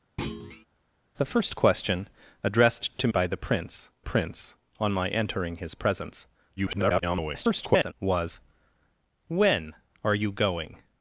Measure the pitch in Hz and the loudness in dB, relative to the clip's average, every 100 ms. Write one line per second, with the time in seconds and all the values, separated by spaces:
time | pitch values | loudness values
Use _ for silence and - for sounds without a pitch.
0 | _ - - 1077 - - _ _ _ _ | _ -6 -6 -6 -14 -18 _ _ _ _
1 | _ - 139 156 - - 104 92 - 90 | _ -4 0 0 -2 4 4 4 0 -2
2 | 101 _ - _ - 107 117 - - - | -4 _ -20 _ 0 6 6 4 -4 -2
3 | 120 95 90 92 - 101 - - - _ | 0 2 0 -2 -2 -2 -2 -12 -14 _
4 | - 117 82 - - - _ _ 104 95 | -2 0 0 -8 -14 -18 _ _ 0 0
5 | 92 113 104 101 85 85 82 - 107 98 | 0 -2 -2 -2 -4 -6 -10 0 0 0
6 | 80 - - _ _ - 98 101 95 90 | -6 -10 -16 _ _ -4 -4 0 2 2
7 | 87 87 78 73 233 - - 185 87 - | 0 -2 -4 -2 -2 -2 2 2 2 -2
8 | 98 90 85 - _ _ _ _ _ _ | 0 0 0 -6 _ _ _ _ _ _
9 | _ _ _ 170 208 110 78 - _ _ | _ _ _ 2 2 2 -4 -16 _ _
10 | 110 104 104 101 104 85 80 - _ _ | 0 2 0 2 0 0 -6 -12 _ _